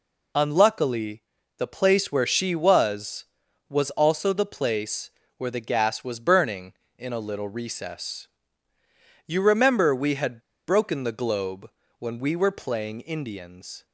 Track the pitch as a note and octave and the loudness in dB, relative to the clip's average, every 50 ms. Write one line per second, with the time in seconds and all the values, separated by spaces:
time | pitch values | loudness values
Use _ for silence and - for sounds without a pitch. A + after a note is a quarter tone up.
0 | _ _ _ _ _ _ _ C#3+ D3 D3 D3 E3+ G3+ A3 G#3+ - D#3 C3+ A#2+ A2+ | _ _ _ _ _ _ _ 0 0 2 6 6 6 6 6 2 -2 0 0 -2
1 | A2 G#2+ G#2 G#2+ _ _ _ _ _ _ _ _ B2+ - - - G3 F#3+ F#3+ G3+ | -4 -6 -8 -12 _ _ _ _ _ _ _ _ -8 -8 -2 0 4 4 4 2
2 | F#3+ - - C3+ B2 - - - F#3+ F#3 F3 D#3+ D#3 F#3+ F#3+ D#3 A#2 G#2+ G#2 G#2 | 0 0 0 0 0 0 0 -2 -2 -2 -2 2 4 4 6 6 4 2 -2 -6
3 | G#2 - - - - _ _ _ _ _ _ _ _ _ C#3 C#3+ C#3+ - - - | -10 -14 -14 -16 -18 _ _ _ _ _ _ _ _ _ -2 -2 -2 -2 0 2
4 | D3+ D3+ D#3+ - - G3 F#3+ F#3 G#3 G3+ - - C#3 A#2+ A2+ G#2+ G#2+ - - - | 4 4 4 2 0 0 0 0 -2 -4 -4 -4 -2 0 0 0 -2 -6 -8 -10
5 | - - _ _ _ _ _ _ C3 B2 A#2 B2 A2 A2+ B2 A2+ A2 A2 A2 - | -12 -14 _ _ _ _ _ _ -8 -6 -6 -6 -4 -2 0 2 2 2 0 -4
6 | - B2+ A#2+ A2+ A#2 E3 F#3 F#3+ D#3 A#2+ G2+ F#2 F#2 F#2 _ _ _ _ _ _ | -8 -8 -8 -4 2 4 4 4 4 0 -4 -8 -10 -16 _ _ _ _ _ _
7 | A#2 B2+ B2 A#2 G#2+ G#2 G#2 G2+ G#2 G2+ G2+ A#2+ A#2+ A2+ - - G2+ F2+ F2 - | -8 -6 -6 -6 -4 -4 -6 -4 -6 -6 -6 -8 -8 -8 -8 -8 -8 -10 -10 -10
8 | - - - - - _ _ _ _ _ _ _ _ _ _ _ _ _ _ _ | -12 -12 -12 -14 -16 _ _ _ _ _ _ _ _ _ _ _ _ _ _ _
9 | _ _ _ _ _ - D#3+ F#3 F#3+ G#3+ G#3 G#3+ B3 C4+ B3+ A3 F3+ D3+ C3+ B2+ | _ _ _ _ _ -4 -4 2 4 4 4 6 4 4 4 4 2 2 2 2
10 | C#3 D3 C#3+ C3+ D3 C3 A#2+ A2+ _ _ _ _ _ - F3+ G#3+ G#3+ - E3 C#3 | 0 0 0 0 -2 -6 -6 -10 _ _ _ _ _ 2 2 2 2 2 -4 -2
11 | C3 A#2+ A2 A2+ B2 A#2 G#2+ G2+ G2 F#2+ F#2+ F#2+ G2 - _ _ _ _ _ _ | -2 -4 -4 -2 -2 0 0 -2 -2 -4 -6 -10 -14 -20 _ _ _ _ _ _
12 | A#2+ A#2 A#2 A#2 B2+ C#3+ E3 E3+ F#3+ G3 G3 - - C#3 A#2+ A2+ G#2+ G#2+ A2 A#2 | -8 -8 -6 -4 -2 -2 0 2 0 0 0 -4 -6 -4 -4 -4 -4 -6 -8 -10
13 | - D#3+ E3 D#3 C#3+ A#2 G2+ F#2 F2 F2 F2+ F2+ F#2+ - - - _ _ | -10 -8 -6 -6 -6 -6 -8 -10 -12 -14 -18 -18 -18 -18 -18 -20 _ _